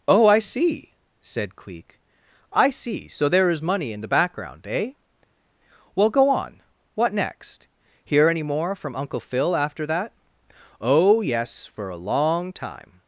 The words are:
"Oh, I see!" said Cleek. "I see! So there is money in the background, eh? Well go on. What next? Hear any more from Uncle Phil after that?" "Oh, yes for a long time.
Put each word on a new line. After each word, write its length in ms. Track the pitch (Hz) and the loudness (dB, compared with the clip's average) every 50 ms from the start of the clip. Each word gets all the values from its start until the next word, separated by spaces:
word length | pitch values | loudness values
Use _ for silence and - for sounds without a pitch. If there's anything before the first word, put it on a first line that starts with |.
| _ | _
"Oh, 180 | - 160 220 233 | 4 4 6 6
I 120 | 208 202 220 | 6 6 4
see!" 560 | 214 - - 240 339 339 - 87 - _ _ _ _ _ _ _ | 2 -2 -2 0 0 0 0 -4 -10 _ _ _ _ _ _ _
said 340 | _ - - 117 104 95 _ | _ -8 -4 -4 -4 -6 _
Cleek. 440 | - - 104 90 82 - _ _ _ _ _ _ _ _ _ _ _ _ _ | -18 -16 -14 -14 -14 -16 _ _ _ _ _ _ _ _ _ _ _ _ _
"I 180 | - - 233 285 | 2 2 2 2
see! 380 | - - - 240 208 113 76 | 0 -4 -6 -6 -6 -8 -8
So 220 | - - - 147 143 | -10 -4 -2 0 2
there 200 | 165 185 190 180 | 2 2 2 2
is 120 | 165 147 | 0 -2
money 320 | 151 165 196 196 156 117 107 | -2 -4 -2 -2 -4 -6 -6
in 80 | 104 | -8
the 60 | 107 | -4
background, 600 | 98 - 151 175 180 - - 92 71 65 82 - | 0 0 0 0 0 -4 -10 -12 -12 -14 -14 -10
eh? 240 | 98 110 139 202 254 285 _ _ _ _ _ _ _ _ _ _ _ _ _ _ _ _ _ _ _ _ | -6 -4 -4 -4 -6 -10 _ _ _ _ _ _ _ _ _ _ _ _ _ _ _ _ _ _ _ _
Well 160 | 180 208 220 | 2 2 4
go 180 | 208 277 269 277 | 4 4 4 4
on. 340 | 262 131 80 - - 92 _ _ _ _ _ _ _ | 2 0 -2 -6 -14 _ _ _ _ _ _ _ _
What 180 | 214 233 214 | -2 -2 0
next? 540 | 202 208 147 95 - _ - - - - - _ _ _ _ _ _ _ _ | 0 -2 -4 -4 -6 _ -10 -10 -10 -10 -10 _ _ _ _ _ _ _ _
Hear 240 | - 147 143 151 165 | 0 4 4 4 4
any 140 | 165 165 | 2 0
more 320 | 151 147 143 151 160 185 202 | -4 -4 -4 -2 -2 -4 -6
from 200 | - - 143 - | -6 -8 -8 -6
Uncle 240 | 127 143 - - 120 | -6 -6 -4 -6 -8
Phil 340 | - _ - 123 143 170 180 | -6 _ -2 -2 0 0 0
after 300 | 151 143 151 _ - 151 | 0 -2 -4 _ -8 -6
that?" 260 | 147 156 175 208 233 _ _ _ _ _ _ _ _ _ - - - _ _ | -4 -4 -4 -4 -6 _ _ _ _ _ _ _ _ _ -20 -20 -20 _ _
"Oh, 400 | 104 120 139 151 180 196 220 226 | 2 4 4 6 6 6 4 4
yes 460 | 214 143 117 117 117 - - - - | 2 0 0 -2 -2 -4 -6 -10 -12
for 220 | - _ - 104 95 | -12 _ -8 -8 -6
a 80 | 90 | -6
long 560 | 85 87 101 117 135 151 156 165 170 180 185 | -8 -4 -2 0 2 2 2 0 0 -4 -6
time. 400 | 185 - 139 101 71 - - - _ _ _ | -10 -10 -10 -10 -10 -14 -18 -20 _ _ _